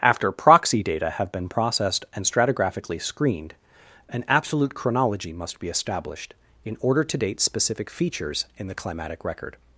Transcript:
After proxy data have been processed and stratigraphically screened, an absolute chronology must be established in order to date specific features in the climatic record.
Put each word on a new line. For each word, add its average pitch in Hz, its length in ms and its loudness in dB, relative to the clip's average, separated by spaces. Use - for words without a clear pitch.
After 117 280 4
proxy 151 500 6
data 80 300 -2
have 92 200 -4
been 90 160 -6
processed 110 640 -2
and 98 120 -8
stratigraphically 104 760 0
screened, 87 520 -2
an 123 180 -6
absolute 143 460 2
chronology 113 580 0
must 85 280 -8
be 85 100 -6
established 82 640 -6
in 110 160 -6
order 131 220 2
to 156 140 -2
date 110 260 -2
specific - 500 0
features - 560 -4
in 98 120 -8
the 92 60 -8
climatic 82 500 -8
record. 80 340 -6